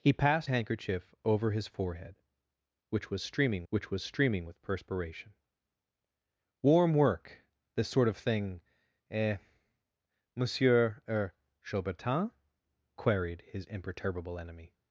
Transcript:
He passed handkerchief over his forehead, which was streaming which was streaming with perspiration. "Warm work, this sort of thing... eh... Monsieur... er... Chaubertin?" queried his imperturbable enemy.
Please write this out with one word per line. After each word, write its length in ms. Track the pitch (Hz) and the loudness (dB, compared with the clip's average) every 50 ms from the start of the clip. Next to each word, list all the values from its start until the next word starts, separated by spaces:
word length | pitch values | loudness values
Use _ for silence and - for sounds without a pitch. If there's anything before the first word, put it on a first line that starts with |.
He 120 | _ 143 135 | _ 4 4
passed 360 | - 143 143 151 165 151 | 4 4 2 2 2 0
handkerchief 680 | 135 127 120 110 - 117 110 - - 95 90 - _ _ _ _ | 0 0 0 0 0 -4 -4 -2 -4 -4 -4 -4 _ _ _ _
over 240 | 113 107 104 113 110 | 2 2 2 2 0
his 160 | 104 110 101 | 0 -2 -4
forehead, 480 | - _ - 95 90 85 85 92 90 92 _ _ _ _ _ _ _ _ _ _ _ _ _ _ _ | -6 _ -4 -4 -4 -4 -8 -12 -16 -18 _ _ _ _ _ _ _ _ _ _ _ _ _ _ _
which 180 | - 104 - - | -4 -4 -2 -4
was 140 | 98 95 - | -6 -6 -6
streaming 420 | - - - 139 127 107 90 85 - | -6 0 0 2 2 0 -2 -4 -2
which 180 | - 101 - - | -4 -4 -2 -2
was 140 | 98 95 - | -6 -6 -6
streaming 420 | - - - 139 131 107 90 85 | -6 -2 0 0 2 0 -2 -4
with 160 | 85 - _ | -8 -16 _
perspiration. 720 | _ - 98 92 - _ 98 92 87 82 80 - - 104 _ _ _ _ _ _ _ _ _ _ _ _ _ _ _ _ _ _ _ _ _ _ _ _ _ _ | _ -6 -6 -6 -4 _ -6 -4 -4 -6 -8 -14 -18 -18 _ _ _ _ _ _ _ _ _ _ _ _ _ _ _ _ _ _ _ _ _ _ _ _ _ _
"Warm 320 | - 139 156 170 175 170 156 | 4 4 6 6 6 4 4
work, 480 | 147 143 123 92 - _ - - - _ _ _ _ _ _ _ | 4 4 4 2 0 _ -20 -20 -20 _ _ _ _ _ _ _
this 160 | - 110 - | -2 -2 2
sort 180 | - 135 123 | 2 4 4
of 80 | 113 98 | 4 2
thing... 460 | - - 123 113 104 101 98 92 90 _ _ _ _ _ _ _ _ _ _ | 0 -2 -2 -2 -2 -2 -6 -8 -10 _ _ _ _ _ _ _ _ _ _
eh... 280 | - 110 110 107 104 98 _ _ _ _ _ _ _ _ _ _ _ _ _ _ _ _ _ _ _ | -4 -2 0 0 -2 -4 _ _ _ _ _ _ _ _ _ _ _ _ _ _ _ _ _ _ _
Monsieur... 680 | 123 127 120 - - 135 127 120 120 117 113 107 - _ | -4 -4 -4 0 2 4 6 6 6 4 2 0 -8 _
er... 260 | - 110 107 101 92 _ _ _ _ _ _ _ | -4 -2 -2 -2 -4 _ _ _ _ _ _ _
Chaubertin?" 680 | - - 101 87 98 87 - - 123 131 160 202 233 _ _ _ _ _ _ _ _ _ _ _ _ _ | -4 -4 -4 -4 -4 -8 -4 -4 -2 -2 0 -2 -4 _ _ _ _ _ _ _ _ _ _ _ _ _
queried 460 | - - 123 104 95 90 85 85 85 | -2 0 2 2 2 -2 -4 -8 -10
his 240 | _ - - 98 90 | _ -10 -10 -10 -8
imperturbable 720 | - 107 95 87 95 90 - - 98 90 90 85 87 87 | -8 -10 -8 -8 -8 -10 -4 -4 -4 -4 -4 -8 -8 -10
enemy. 380 | 87 85 85 82 82 82 82 _ _ _ _ | -10 -10 -12 -14 -16 -20 -20 _ _ _ _